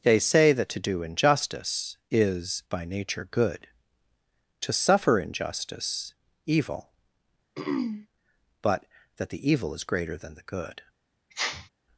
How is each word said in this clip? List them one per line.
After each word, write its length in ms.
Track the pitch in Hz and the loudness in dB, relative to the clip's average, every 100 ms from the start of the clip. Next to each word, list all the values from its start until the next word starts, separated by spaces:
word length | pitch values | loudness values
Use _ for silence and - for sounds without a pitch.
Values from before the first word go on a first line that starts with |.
They 140 | 123 110 | 6 4
say 340 | - 160 156 | 6 6 6
that 160 | 131 104 | 6 0
to 100 | 104 | -2
do 240 | 101 92 | -2 -2
injustice 920 | 82 82 147 147 - - - - - - _ | -4 2 4 4 0 -8 -6 -8 -8 -16 _
is, 540 | 117 101 90 87 - _ | 2 4 2 -6 -10 _
by 160 | 90 | -6
nature, 400 | 85 98 98 - - | -4 -6 -6 -8 -4
good; 380 | 120 110 - - _ _ _ _ _ _ _ _ _ | 0 0 -2 -16 _ _ _ _ _ _ _ _ _
to 120 | - | -6
suffer 460 | - - 196 - 110 | 0 4 4 6 2
injustice, 960 | 82 - 80 - - - - - - _ _ _ - | 2 -4 -6 -6 -10 -8 -8 -8 -10 _ _ _ 0
evil; 420 | 156 - 73 - _ _ _ _ _ _ - - 269 240 214 214 _ _ _ _ _ | 0 0 -8 -10 _ _ _ _ _ _ -10 -4 -2 -2 -6 -12 _ _ _ _ _
but 240 | 107 92 _ _ _ _ | 0 0 _ _ _ _
that 140 | 95 | -8
the 200 | - 139 | -4 0
evil 240 | 151 82 | 0 0
is 100 | 76 | -6
greater 320 | - 92 82 82 | -4 -4 -4 -8
than 180 | 76 | -10
the 80 | 78 | -16
good. 400 | - 95 80 - _ _ _ _ _ - - - - _ _ | -8 -8 -8 -12 _ _ _ _ _ -6 -6 -6 -16 _ _